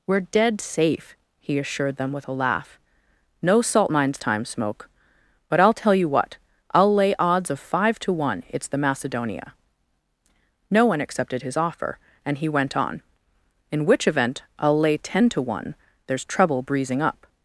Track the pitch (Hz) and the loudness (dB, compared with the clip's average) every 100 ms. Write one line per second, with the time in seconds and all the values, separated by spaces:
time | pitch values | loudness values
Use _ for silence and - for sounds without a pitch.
0 | - 196 180 214 233 208 - - 165 - | 0 -2 0 2 2 0 -6 0 0 0
1 | - - _ _ - 143 139 - 139 135 | -8 -20 _ _ -6 -4 -4 -4 -4 -4
2 | 135 139 135 131 127 95 - - _ _ | -6 -6 -8 -2 -2 -2 -6 -20 _ _
3 | _ _ _ _ 165 220 233 220 196 151 | _ _ _ _ 2 2 4 2 2 2
4 | 139 143 - 107 120 - 107 - - _ | 0 -2 -2 -2 -4 -4 -4 -6 -16 _
5 | _ _ _ _ _ 156 196 226 214 190 | _ _ _ _ _ 4 4 4 2 2
6 | 165 135 - - _ _ _ 170 202 202 | 2 0 -2 -10 _ _ _ 4 4 4
7 | 196 202 175 180 180 139 - 170 214 226 | 2 2 0 0 -2 -8 -4 0 0 -2
8 | - 170 139 92 - - - 139 143 135 | -4 -2 -2 -4 -6 -10 -6 -2 -2 -2
9 | 139 123 117 85 - _ _ _ _ _ | -6 -6 -6 -8 -12 _ _ _ _ _
10 | _ _ _ _ _ _ _ 208 240 160 | _ _ _ _ _ _ _ 4 4 2
11 | 135 - 127 127 127 156 170 - - - | -4 -6 -4 -4 -4 -2 -2 -4 -8 -8
12 | _ _ 143 143 156 147 135 143 123 - | _ _ -6 -4 -2 0 0 -2 -4 -6
13 | _ _ _ _ _ _ _ 151 151 277 | _ _ _ _ _ _ _ -2 2 2
14 | - 156 120 139 _ - 147 151 156 151 | 2 2 0 -4 _ -2 2 4 2 0
15 | - 185 240 - 127 98 - - _ _ | -2 2 2 2 -4 -6 -8 -14 _ _
16 | - 131 - - 185 131 127 139 131 127 | -6 -6 -4 2 2 2 -2 -2 -2 0
17 | 151 - _ _ | -2 -2 _ _